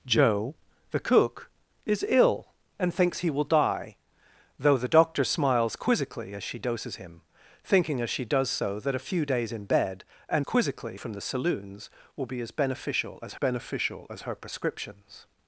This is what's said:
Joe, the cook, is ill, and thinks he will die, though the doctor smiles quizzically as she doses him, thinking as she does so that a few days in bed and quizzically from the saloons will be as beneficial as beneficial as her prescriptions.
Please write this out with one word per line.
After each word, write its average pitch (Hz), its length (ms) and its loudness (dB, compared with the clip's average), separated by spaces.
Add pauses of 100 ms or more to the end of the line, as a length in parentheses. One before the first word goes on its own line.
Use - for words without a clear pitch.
Joe, 120 500 4 (360)
the 160 100 0
cook, - 500 2 (340)
is 208 220 0
ill, 220 400 4 (320)
and 180 160 0
thinks 180 240 2
he 170 120 0
will 139 140 0
die, 110 520 0 (600)
though 139 200 4
the 120 120 -2
doctor 160 360 4
smiles 123 500 2
quizzically 127 600 -2
as 101 80 -8
she - 160 -8
doses 120 380 -4
him, 85 240 -14 (420)
thinking 165 380 2
as 120 80 -2
she - 160 -4
does 135 240 2
so 104 300 -2
that 127 160 -2
a 127 100 -6
few 170 200 0
days 120 260 0
in 107 140 -6
bed 98 400 0 (240)
and 147 180 0
quizzically 139 580 -2
from 110 180 -8
the 101 80 -6
saloons 104 680 -4 (280)
will 131 100 -4
be 123 140 -6
as 117 100 -6
beneficial 131 720 -4
as 110 120 -12
beneficial 123 760 -4
as - 120 -10
her 117 120 -6
prescriptions. - 920 -8 (220)